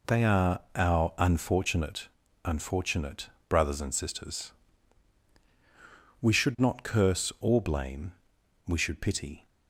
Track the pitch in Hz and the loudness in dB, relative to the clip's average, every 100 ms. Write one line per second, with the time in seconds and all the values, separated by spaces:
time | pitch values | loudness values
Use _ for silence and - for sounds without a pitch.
0 | - 117 113 98 90 90 - - 87 85 | 2 2 4 4 4 0 -6 0 2 4
1 | 82 - 87 85 - 92 95 87 73 - | 2 2 2 2 2 0 0 -2 -4 -8
2 | - _ _ _ - 78 - 92 - 92 | -16 _ _ _ -4 -4 -2 -4 -2 -4
3 | 73 - - _ _ 82 73 71 71 - | -6 -10 -16 _ _ 2 2 -2 -6 -6
4 | 78 - 78 - - _ _ _ _ _ | -6 -10 -10 -12 -12 _ _ _ _ _
5 | _ _ _ _ _ _ _ _ - - | _ _ _ _ _ _ _ _ -20 -20
6 | _ _ 117 107 147 120 127 - - 110 | _ _ 2 2 0 2 0 0 -2 2
7 | 95 90 - - 110 120 95 73 65 67 | 4 2 -4 -4 0 2 2 -4 -4 -8
8 | 87 - _ _ _ _ - 85 - 80 | -12 -14 _ _ _ _ -4 -2 -2 -2
9 | - - 71 76 _ _ | -4 -4 -8 -14 _ _